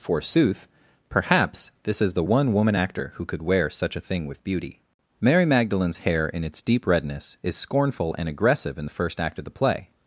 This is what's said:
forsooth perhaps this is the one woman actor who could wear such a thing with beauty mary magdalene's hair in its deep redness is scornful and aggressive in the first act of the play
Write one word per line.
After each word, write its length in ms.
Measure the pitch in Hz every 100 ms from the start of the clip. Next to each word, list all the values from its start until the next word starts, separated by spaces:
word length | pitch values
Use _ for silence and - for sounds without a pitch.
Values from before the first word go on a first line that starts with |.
forsooth 640 | - 80 - 165 123 - - _ _ _ _
perhaps 600 | - - 180 101 - - _
this 180 | - 107
is 120 | 101
the 100 | 90
one 320 | 82 123 139
woman 220 | 104 110
actor 420 | 98 90 - 69 -
who 100 | 87
could 160 | 80
wear 280 | 80 95 76
such 260 | - 85 92
a 40 |
thing 260 | - 92 76
with 180 | 69
beauty 360 | - 92 69 - _ _ _ _
mary 260 | 113 175 170
magdalene's 520 | 131 113 98 90 85
hair 300 | - 80 78
in 160 | 85
its 160 | 80 -
deep 260 | - 120 -
redness 520 | 85 73 71 - -
is 140 | 90 -
scornful 580 | - 139 139 - 82 -
and 100 | 82
aggressive 500 | 73 110 143 - 69
in 80 |
the 60 | 73
first 320 | - 85 -
act 160 | 82 -
of 80 |
the 60 | 71
play 380 | - 131 85 90 _